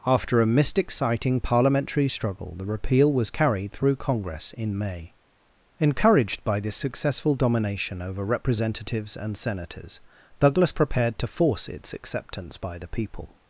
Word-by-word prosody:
After 125 Hz, -2 st, +3 dB
a 115 Hz, -, +3 dB
mist 140 Hz, -, +4 dB
exciting 125 Hz, -6 st, +1 dB
parliamentary 135 Hz, +4 st, +2 dB
struggle 100 Hz, -7 st, -3 dB
the 95 Hz, +2 st, -9 dB
repeal 130 Hz, +7 st, +3 dB
was 125 Hz, -7 st, +1 dB
carried 110 Hz, -11 st, 0 dB
through 140 Hz, 0 st, +1 dB
Congress 100 Hz, -, -3 dB
in 110 Hz, -3 st, -5 dB
May. 90 Hz, -5 st, -7 dB, 0.6 s
Encouraged 150 Hz, -, +3 dB
by 105 Hz, -1 st, 0 dB
this 105 Hz, 0 st, +1 dB
successful 145 Hz, +2 st, +2 dB
domination 105 Hz, -7 st, -1 dB
over 95 Hz, +2 st, -7 dB
Representatives 110 Hz, -1 st, -1 dB
and 105 Hz, 0 st, -4 dB
Senators, 95 Hz, -6 st, -3 dB, 0.4 s
Douglas 150 Hz, +5 st, +5 dB
prepared 125 Hz, -7 st, 0 dB
to -, -, -3 dB
force -, -, 0 dB
its -, -, -5 dB
acceptance -, -, -4 dB
by 85 Hz, 0 st, -9 dB
the 90 Hz, 0 st, -13 dB
people. 110 Hz, 0 st, -9 dB
115 Hz, 140 wpm, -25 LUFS, 100-135 Hz, 0.6 s, Douglas